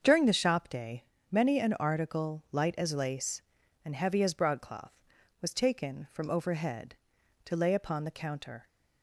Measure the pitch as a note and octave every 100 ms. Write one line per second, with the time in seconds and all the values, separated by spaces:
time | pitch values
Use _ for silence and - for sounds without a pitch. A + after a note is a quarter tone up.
0 | - D#4+ C4 F#3+ F3+ E3+ - B2+ A#2 A#2+
1 | _ _ _ G3 B3+ C#4+ A3 - D3+ D#3
2 | D#3+ D#3+ D#3 D#3 _ C#3+ D#3+ - E3+ C#3+
3 | C3 C3 - - _ _ _ _ D#3 C3+
4 | F#3 G3+ G3 D#3 D#3+ C#3+ - A2+ - _
5 | _ _ _ _ E3+ - B3+ B3 C#3+ C3+
6 | C#3+ - D3+ E3+ F3+ D#3+ D#3+ A2+ A#2+ -
7 | _ _ _ _ - E3+ E3+ G3+ - D#3
8 | D#3 - D#3 D3 - A2+ _ _ _ _